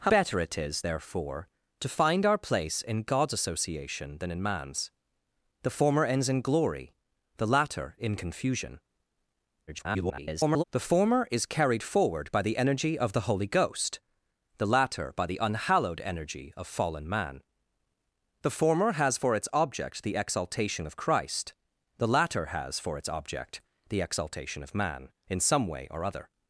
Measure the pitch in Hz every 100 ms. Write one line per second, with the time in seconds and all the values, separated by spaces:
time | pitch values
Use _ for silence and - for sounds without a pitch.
0 | 208 208 180 92 82 - 73 76 85 80
1 | - 92 71 69 90 _ _ _ - -
2 | 156 180 208 208 - 110 80 - - 110
3 | 110 135 151 107 - 80 - 78 69 -
4 | 69 73 87 85 101 92 69 - - _
5 | _ _ _ _ _ _ 127 - 147 143
6 | 135 131 127 131 123 156 135 71 64 _
7 | _ _ _ - 110 135 147 - 69 -
8 | 110 101 87 - 131 127 60 62 _ _
9 | _ _ _ _ _ _ - 76 85 92
10 | 90 - 76 80 151 156 175 - - 175
11 | 208 254 233 120 - - 143 113 - 202
12 | 190 80 73 107 107 - 131 139 160 160
13 | 120 123 110 98 101 185 170 - - -
14 | _ _ _ _ _ - 104 127 131 -
15 | 71 - 87 92 110 107 - 185 104 80
16 | - 85 78 69 69 - 90 - 87 78
17 | 76 104 80 67 _ _ _ _ _ _
18 | _ _ _ _ 143 - 160 160 214 156
19 | 139 - 131 107 - 143 156 - 67 -
20 | 107 98 101 107 90 - 104 - 78 -
21 | - 139 69 - - _ _ _ _ -
22 | 113 135 165 104 78 82 67 - 90 73
23 | - 78 - 65 62 - _ _ _ 101
24 | 85 - 76 - 67 - 69 101 95 67
25 | 65 _ _ 92 - 147 98 69 67 80
26 | 95 78 - _